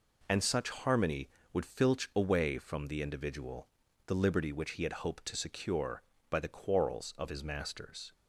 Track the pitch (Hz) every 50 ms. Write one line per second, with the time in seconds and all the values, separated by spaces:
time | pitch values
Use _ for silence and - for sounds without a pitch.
0 | _ _ _ _ _ - 98 101 - - - 123 - - - - - 131 131 120
1 | 98 82 73 69 67 - _ - _ _ - 92 - - - - 131 127 131 131
2 | - - _ 104 101 92 98 87 80 73 67 62 - - - 76 73 69 76 76
3 | 73 73 71 69 71 73 67 76 65 64 64 127 - _ _ _ _ _ _ _
4 | _ - 95 92 95 98 82 92 78 76 71 73 80 - - - 85 76 - -
5 | - 85 80 - - - - - - - - - - 110 92 78 69 64 58 -
6 | _ _ _ _ _ _ - 80 78 85 - - - - 98 95 80 64 62 57
7 | - - - - 80 76 76 69 73 76 73 71 71 - - - - - - -
8 | - - _ _ _